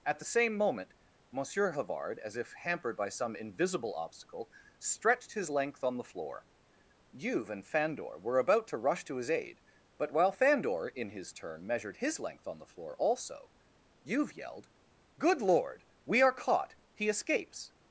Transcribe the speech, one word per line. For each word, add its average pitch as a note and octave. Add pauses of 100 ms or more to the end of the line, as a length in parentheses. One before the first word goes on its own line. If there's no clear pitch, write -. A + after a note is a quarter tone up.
At D3+
the -
same A#3
moment, C3 (380)
Monsieur E3
Havard, F2+
as G#2+
if A#2
hampered E3
by G2+
some A2+
invisible A2+
obstacle, E2 (300)
stretched -
his F#3
length C#3+
on B2+
the B2
floor! - (680)
Juve C3+
and G2+
Fandor B2+
were A#2
about F#3+
to C#3+
rush C#3+
to C#3
his B2
aid... C#3 (380)
but A#2+
while F3
Fandor, D3
in A#2
his G2
turn, E2
measured G#2+
his C#4
length F#2
on E2
the D#2
floor D#2+
also, - (520)
Juve A3+
yelled: - (500)
"Good D#4+
lord! D3+ (200)
We G#3+
are C4
caught! - (180)
He G#3+
escapes!" - (180)